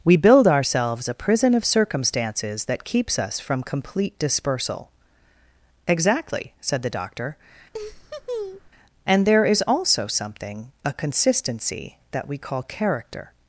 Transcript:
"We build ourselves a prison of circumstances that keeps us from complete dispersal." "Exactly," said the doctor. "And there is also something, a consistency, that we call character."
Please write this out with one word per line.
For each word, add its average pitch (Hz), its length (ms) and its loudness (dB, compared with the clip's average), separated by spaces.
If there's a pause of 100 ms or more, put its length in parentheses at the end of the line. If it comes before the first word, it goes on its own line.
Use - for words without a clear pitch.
"We 175 140 8
build 220 300 8
ourselves 123 600 2
a 120 60 -4
prison 226 400 2
of 233 100 0
circumstances 117 1000 -2
that - 180 -4
keeps - 360 -2
us 107 200 -4
from 131 220 -2
complete 151 560 -4
dispersal." 131 720 -4 (1000)
"Exactly," 175 720 0
said 135 220 -4
the 120 80 -4
doctor. 117 480 -8 (1700)
"And 196 220 4
there 220 180 4
is 208 220 2
also 269 400 0
something, 104 680 -8 (100)
a 143 120 -2
consistency, - 1040 -2 (140)
that - 140 -6
we 143 120 -8
call 131 240 -8
character." - 720 -6 (140)